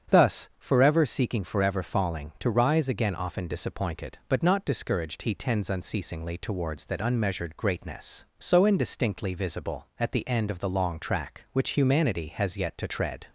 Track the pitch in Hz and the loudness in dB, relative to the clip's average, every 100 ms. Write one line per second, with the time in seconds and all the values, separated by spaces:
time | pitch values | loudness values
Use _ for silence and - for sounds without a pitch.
0 | - 185 123 - - _ - 127 139 151 | 6 6 6 4 -4 _ 0 4 6 4
1 | 147 - 127 110 90 104 98 95 87 104 | 2 2 0 0 -2 2 2 0 0 0
2 | 90 80 76 - 127 110 127 160 131 110 | 0 -2 -8 -4 0 2 4 2 0 0
3 | 110 92 90 - 87 85 - - 92 80 | -2 0 -4 -4 -4 -4 -4 -2 -4 -4
4 | 73 - _ 131 170 196 - 123 - 95 | -10 -14 _ 0 2 2 0 -4 -2 -2
5 | 80 - 117 101 - 110 101 95 - 107 | -2 -4 -4 -2 0 0 0 -4 -2 -4
6 | - 82 82 87 - 92 82 78 - 87 | -4 -6 -6 -6 -4 -4 -4 -6 -6 -4
7 | 117 123 104 92 85 - 107 90 92 - | -2 0 0 -2 -6 -2 -2 -2 -6 -8
8 | - - - _ - 175 208 196 123 - | -6 -8 -10 _ 2 4 6 2 0 0
9 | 117 98 101 90 92 87 78 69 - _ | -2 -2 -4 -2 -2 -2 -4 -6 -10 _
10 | 117 127 - 120 104 90 95 95 90 85 | -2 -2 -2 0 0 -2 -2 0 0 -2
11 | - 90 73 - - 135 - - 131 143 | -2 -2 -4 -14 -4 -2 0 2 2 4
12 | 147 90 76 - 98 98 87 - 95 - | 2 -2 -6 -2 -2 0 -4 -4 -6 -2
13 | 82 65 - | -4 -4 -14